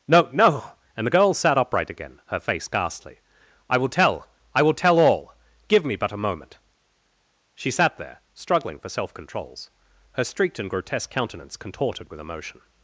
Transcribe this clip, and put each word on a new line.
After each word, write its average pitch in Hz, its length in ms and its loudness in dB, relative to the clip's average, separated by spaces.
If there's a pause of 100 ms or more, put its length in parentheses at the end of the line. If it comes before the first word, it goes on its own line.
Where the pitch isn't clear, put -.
"No, 151 240 6
no!" 156 400 2 (260)
and 110 80 -4
the 117 60 0
girl 190 220 4
sat 143 240 2
upright 101 320 0
again, 76 360 -14
her 92 140 -6
face - 280 -4
ghastly. 87 520 -6 (480)
"I 127 100 2
will 131 100 0
tell. 131 400 0 (260)
I 139 80 4
will 151 120 4
tell 175 240 4
all. 120 360 4 (340)
Give 202 180 4
me 113 100 -2
but 101 160 -2
a 104 60 -8
moment!" 92 400 -4 (960)
She - 160 -4
sat - 280 0
there, 65 240 -14 (120)
struggling 92 440 -2
for - 100 -14
self 98 260 -6
controls, 80 560 -12 (440)
her 127 100 0
streaked - 340 -4
and 98 120 -6
grotesque 95 400 -6
countenance 90 460 -6
contorted 98 540 -6
with 78 100 -14
emotion. 78 420 -12 (220)